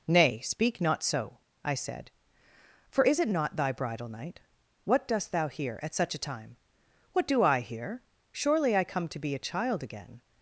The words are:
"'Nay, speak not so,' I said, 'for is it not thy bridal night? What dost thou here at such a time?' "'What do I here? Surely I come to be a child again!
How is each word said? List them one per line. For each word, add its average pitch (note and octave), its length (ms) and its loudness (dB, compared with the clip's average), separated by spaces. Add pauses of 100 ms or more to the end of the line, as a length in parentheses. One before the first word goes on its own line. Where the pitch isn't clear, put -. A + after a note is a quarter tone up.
"'Nay, D3+ 340 6
speak - 400 -2
not D#3+ 220 2
so,' A2+ 340 -2 (260)
I C#3+ 120 -2
said, B2 340 -10 (800)
'for - 160 2
is C#4+ 160 6
it D#4+ 100 2
not E3 280 0
thy C#3 160 0
bridal A#2 360 -6
night? A2+ 320 -12 (440)
What C4 240 2
dost G#3+ 240 -2
thou D#3+ 160 0
here C3 340 -6
at D3+ 140 -8
such - 180 0
a C#3+ 60 -8
time?' A#2 360 -10 (580)
"'What F#4 120 2
do C4 160 4
I C#3 200 4
here? A#2+ 420 -8 (280)
Surely D4 440 2
I F#3 80 4
come F3 240 -4
to - 100 -10
be C#3+ 160 -4
a C3+ 60 -4
child G3+ 420 -2
again! A2 400 -14 (200)